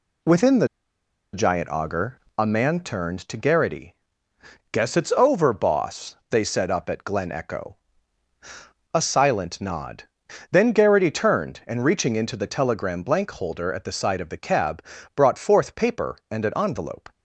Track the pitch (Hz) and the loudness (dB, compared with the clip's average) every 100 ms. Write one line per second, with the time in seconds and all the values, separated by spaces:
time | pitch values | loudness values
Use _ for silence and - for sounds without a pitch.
0 | _ _ - 170 254 262 147 _ _ _ | _ _ 2 4 6 4 2 _ _ _
1 | _ _ _ 92 104 90 80 78 78 82 | _ _ _ 0 2 2 -2 -4 -4 -4
2 | 110 - _ - 107 107 131 175 175 101 | -4 -8 _ -4 0 2 0 -2 -6 -6
3 | 85 90 - 113 131 165 113 71 67 _ | -6 -8 -10 -4 0 2 0 -4 -14 _
4 | _ _ _ _ - - _ 113 117 175 | _ _ _ _ -20 -20 _ -2 0 0
5 | - 233 262 233 147 101 95 76 - - | 0 2 4 4 2 2 0 0 -4 -10
6 | - - _ 117 104 - 92 90 - 87 | -16 -20 _ 0 0 -2 -2 -2 -4 -8
7 | - 101 90 80 - - - - _ _ | -4 -4 -4 -8 -8 -10 -10 -18 _ _
8 | _ _ _ _ - - - _ _ 165 | _ _ _ _ -20 -20 -20 _ _ -4
9 | - 139 143 107 87 - 98 82 65 57 | 0 2 4 2 -4 -8 -6 -6 -10 -14
10 | - _ _ - - 170 233 214 214 202 | -20 _ _ -20 2 4 4 6 6 6
11 | 175 - 220 127 71 - - 120 131 202 | 4 2 2 2 -2 -12 -8 0 0 2
12 | 139 110 113 104 101 - 131 110 98 87 | 0 0 -2 -4 -6 -2 -2 0 -4 -6
13 | 90 170 202 - 90 82 87 98 - - | -2 -2 -2 -8 -8 -4 -6 -6 -8 -4
14 | 110 95 82 87 - 175 78 80 - - | -2 -4 -6 -12 -2 0 0 -6 -16 -20
15 | - - 135 - - 202 139 - 240 233 | -10 2 4 4 4 4 2 -2 -2 -2
16 | 69 - _ 110 107 - 202 110 76 - | -6 -6 _ -4 -2 -2 -4 -4 -8 -12
17 | - _ | -18 _